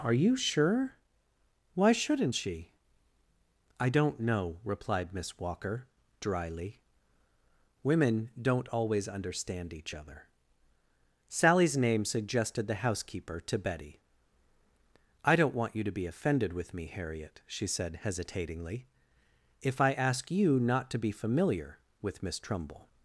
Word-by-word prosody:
"Are 115 -5 +2
you 190 - +6
sure? 250 - +3 0.8
Why 200 +4 +7
shouldn't 235 - +2
she?" 85 -4 -4 1.1
"I 125 - +4
don't 150 0 +3
know," 100 -8 -1
replied 95 -3 -3
Miss 90 -2 -7
Walker, 100 +8 -6 0.3
dryly. 90 +3 -5 1.0
"Women 125 -6 +3
don't 125 0 +1
always 110 -3 0
understand 90 -3 -6
each 80 -1 -9
other." 75 0 -15 1.0
Sally's 170 -3 +6
name 115 -5 +3
suggested 110 +1 -1
the 115 +2 -2
housekeeper 95 -6 -3
to - - -2
Betty. 80 -6 -7 1.2
"I - - +8
don't 160 -6 +5
want 115 -1 -2
you 110 - -2
to 105 -2 -3
be 95 -3 -4
offended 100 - 0
with 90 +1 -8
me, 85 -3 -8
Harriet," 80 -3 -10
she - - -4
said 85 -2 -2
hesitatingly, 90 +3 -6 0.7
"if 135 0 -2
I 135 0 +6
ask 130 0 0
you 170 -8 +4
not 125 +2 +1
to 125 - -2
be 110 -2 -1
familiar 105 - 0 0.2
with - - -6
Miss - - -4
Trumbull. 75 -4 -8
110 Hz, 130 wpm, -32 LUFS, 90-130 Hz, 1.2 s, I